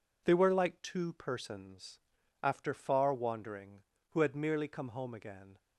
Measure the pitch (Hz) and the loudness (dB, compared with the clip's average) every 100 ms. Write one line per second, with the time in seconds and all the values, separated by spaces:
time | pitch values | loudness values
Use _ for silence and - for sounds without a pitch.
0 | _ _ - 175 190 190 180 - - 185 | _ _ 4 6 6 6 2 -2 -8 -4
1 | 170 160 - 123 - 101 95 95 - - | -4 -4 -6 -6 -6 -12 -12 -16 -18 -20
2 | _ _ _ _ 139 139 151 131 - 135 | _ _ _ _ -2 0 -6 -6 0 4
3 | 139 131 117 113 107 101 98 101 _ _ | 4 2 -2 -4 -8 -10 -12 -20 _ _
4 | _ 160 147 139 156 156 151 - 131 117 | _ 0 0 0 -2 0 -2 -6 -8 -8
5 | 131 110 107 98 98 98 _ | -8 -10 -14 -16 -18 -20 _